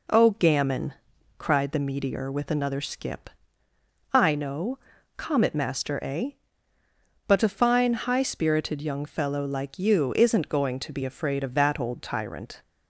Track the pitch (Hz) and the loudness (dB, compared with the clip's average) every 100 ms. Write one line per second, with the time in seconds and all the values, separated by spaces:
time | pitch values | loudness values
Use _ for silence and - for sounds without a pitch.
0 | - 220 233 202 165 147 139 127 139 - | 2 6 6 6 2 4 0 0 -4 -8
1 | _ _ _ _ - 143 139 143 139 135 | _ _ _ _ 0 0 2 -2 -2 -2
2 | 131 131 135 139 147 151 139 135 - - | -4 -4 -4 -6 -2 -2 0 -4 -6 -8
3 | - - - _ _ _ _ _ _ _ | -8 -8 -12 _ _ _ _ _ _ _
4 | _ 269 180 147 143 143 202 269 _ _ | _ 2 4 0 -4 -4 -4 -6 _ _
5 | _ - - 294 165 151 123 135 - 143 | _ -14 -2 2 2 2 -2 -4 -4 -4
6 | 135 143 277 _ _ _ _ _ _ _ | -4 -4 -6 _ _ _ _ _ _ _
7 | _ _ - 196 214 - 240 247 247 233 | _ _ 2 2 2 2 2 4 2 0
8 | - 254 262 - 156 156 - 147 151 139 | -2 -2 -2 0 0 0 -2 -6 -4 -6
9 | 143 - 143 143 143 135 139 - 196 202 | -6 -4 -2 -2 -4 -4 -6 -2 2 4
10 | 131 - 233 214 - 147 139 127 - 139 | 2 4 4 4 2 0 0 -2 -6 -6
11 | 135 - 147 139 135 131 143 147 120 123 | -8 -4 -4 -2 -2 2 2 0 -4 -6
12 | - 113 107 78 117 - _ _ | -6 -6 -4 -8 -10 -14 _ _